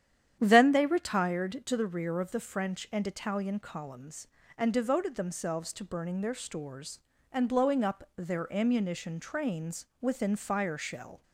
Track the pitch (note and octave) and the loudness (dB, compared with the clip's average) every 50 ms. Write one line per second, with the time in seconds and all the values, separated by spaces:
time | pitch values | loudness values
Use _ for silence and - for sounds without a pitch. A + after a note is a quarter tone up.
0 | _ _ _ _ _ _ _ _ A#3 G3+ A3 A#3 B3+ C#4+ C4+ C4+ C#4+ C#4+ E4+ F4 | _ _ _ _ _ _ _ _ 6 10 10 12 12 10 6 4 4 4 2 0
1 | - - - G3 F3+ F3+ F3+ F3 F#3 F#3+ G#3 C#4+ - - B3+ A3+ A3+ F#3+ E3+ F3 | 0 0 0 2 2 2 0 0 -2 -4 -6 -8 -4 -4 -2 -2 -2 -2 -2 -4
2 | E3 E3+ E3 F3+ F#3 F3 - A#3 - - - G3+ F#3+ F#3+ F#3 - - - - G#3 | -2 -2 -2 -2 -2 -2 -4 -6 -8 -4 -4 -4 -4 -2 -4 -8 -8 -6 -4 -4
3 | G3+ G3+ - - - F#3+ F#3+ G3+ G3 G3 G3+ G#3 - - - E3 D3+ C#3 C3+ B2 | -4 -4 -6 -6 -6 -4 -4 -2 -2 -4 -4 -6 -8 -8 -10 -10 -10 -10 -12 -14
4 | C3+ D3+ - - - _ _ _ _ - - - A#3 A#3 G#3 B3 A3+ A3+ C4+ E4+ | -16 -16 -16 -16 -18 _ _ _ _ -20 -6 -2 0 2 2 2 2 4 2 2
5 | F#4 F4+ B3+ - F3+ F3+ E3+ - - E3+ D#3+ E3 D#3+ - - - G3 F3 F3+ E3+ | 2 -2 -4 -4 -4 -4 -4 -4 -4 -2 -4 -4 -4 -8 -10 -10 -10 -8 -6 -6
6 | E3 F3 F3+ F#3+ G3+ A3 B3 - - - - E3 D3 C#3+ C3 C3+ D3+ - - - | -4 -4 -4 -4 -4 -4 -6 -6 -10 -8 -8 -8 -8 -10 -12 -12 -12 -14 -14 -16
7 | _ _ _ _ _ _ - B3+ B3 A3 B3+ B3 B3+ C#4 C#4+ C4+ A3 G3 G3+ - | _ _ _ _ _ _ -2 0 0 2 4 4 4 4 4 2 2 0 -2 -4
8 | - _ _ - F3+ D#3+ F3+ E3 E3 - - G3 A3+ A#3+ B3 A#3 G3+ F3 E3+ - | -14 _ _ -10 -4 -4 -2 -4 -4 -4 -2 0 2 4 4 2 2 0 -4 -6
9 | - F3+ E3 E3 - - - D4+ D#4 B3 F3 D#3+ D#3+ E3 E3 - - _ _ _ | -6 -8 -8 -8 -8 -6 -6 -4 -2 -2 -2 -4 -6 -6 -8 -10 -14 _ _ _
10 | - B3+ B3+ - A3 G3 G#3 G#3 - - G3+ G3+ G3+ F3 D3+ D3 - - - B2 | -2 -2 0 0 0 0 0 -2 -2 -2 -2 0 0 -2 -2 -4 -6 -8 -8 -10
11 | B2 - - - _ _ | -14 -16 -18 -20 _ _